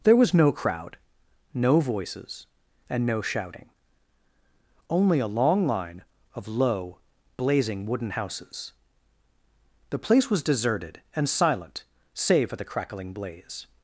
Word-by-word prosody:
There 220 +1 +9
was 245 -4 +6
no 160 -4 +7
crowd, - - -4 0.6
no 125 +5 +4
voices, 115 - -5 0.4
and 120 -1 -1
no 115 -2 0
shouting; 100 -4 -5 1.2
only 175 -2 +4
a 120 - -1
long 150 - +3
line 90 -8 -4 0.3
of - - -11
low, 110 -7 -1 0.4
blazing 125 -7 0
wooden 115 -1 -3
houses. 95 - -7 1.2
The - - -4
place 255 +4 +4
was 200 -8 +1
deserted 115 - -1
and 150 -2 0
silent - - +1 0.3
save - - +3
for - - -9
the - - -8
crackling 95 -2 -7
blaze. 95 -4 -10
120 Hz, 125 wpm, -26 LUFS, 100-150 Hz, 1.2 s, There